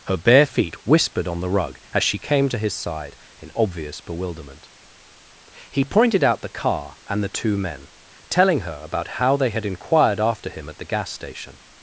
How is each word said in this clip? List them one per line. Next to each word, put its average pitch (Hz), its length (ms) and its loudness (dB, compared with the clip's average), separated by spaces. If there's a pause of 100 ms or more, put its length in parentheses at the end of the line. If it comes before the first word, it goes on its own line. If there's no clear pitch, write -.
Her 95 120 0
bare 131 300 6
feet - 400 -4
whispered 113 400 2
on 85 140 -4
the 90 80 -2
rug 85 300 0 (140)
as 101 100 2
she - 140 -2
came 139 320 2
to 127 80 -2
his 107 160 -2
side 78 420 -8 (240)
in 78 160 -16
obvious 87 460 -2
bewilderment. 85 680 -8 (1000)
He 135 140 0
pointed 208 380 4
out 120 200 2
the 95 60 -8
car 78 480 -4 (120)
and 104 140 0
the 98 60 -2
two 104 280 -2
men, 76 320 -6 (400)
telling 180 320 4
her 82 220 -8
about 82 360 -6
how 131 180 4
they 131 140 0
had 104 160 -4
inquired 107 540 2
after 113 300 0
him 76 180 -10
at 78 100 -14
the - 60 -10
gas 107 260 -4
station. - 480 -12 (240)